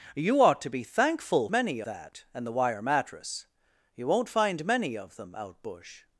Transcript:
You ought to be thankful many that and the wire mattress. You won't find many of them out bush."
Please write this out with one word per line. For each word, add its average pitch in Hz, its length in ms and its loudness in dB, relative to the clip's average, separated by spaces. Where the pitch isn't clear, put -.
You 214 260 4
ought 175 200 8
to 143 80 -8
be 131 140 -4
thankful 226 640 2
many 202 320 -2
that 101 520 -12
and 123 120 -8
the 117 80 -6
wire 120 300 0
mattress. 123 640 -2
You 120 120 -8
won't 208 220 0
find 190 360 -2
many 196 320 -2
of 95 200 -14
them 92 180 -14
out 101 280 -12
bush." 90 420 -14